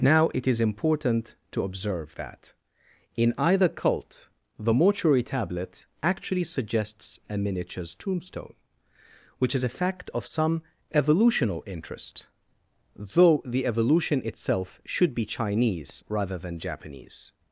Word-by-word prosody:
Now 160 +4 +6
it 130 - -3
is 125 -3 +3
important 115 +2 0 0.2
to - - -1
observe 95 -4 -4
that, - - -11 0.6
in 115 0 +4
either 185 +1 +4
cult, - - -2 0.3
the 115 +1 +2
mortuary 155 - +4
tablet 95 -9 -5 0.2
actually 185 +1 0
suggests 110 - -1
a 105 - -4
miniatures 90 -3 -4
tombstone 185 -2 -6 0.8
which 130 +2 +1
is 130 -1 +1
a 125 - +1
fact 180 +6 -3
of - - -3
some 160 +1 +1 0.3
evolutional 150 - +4
interest, 90 -5 -8 0.7
though 155 - +5
the 125 +1 -1
evolution 130 +5 +2
itself 95 -4 -2
should 175 -8 +2
be 115 -2 -1
Chinese 105 - -1
rather 100 -3 -2
than 85 -1 -8
Japanese. - - -6
120 Hz, 125 wpm, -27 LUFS, 100-160 Hz, 0.8 s, Now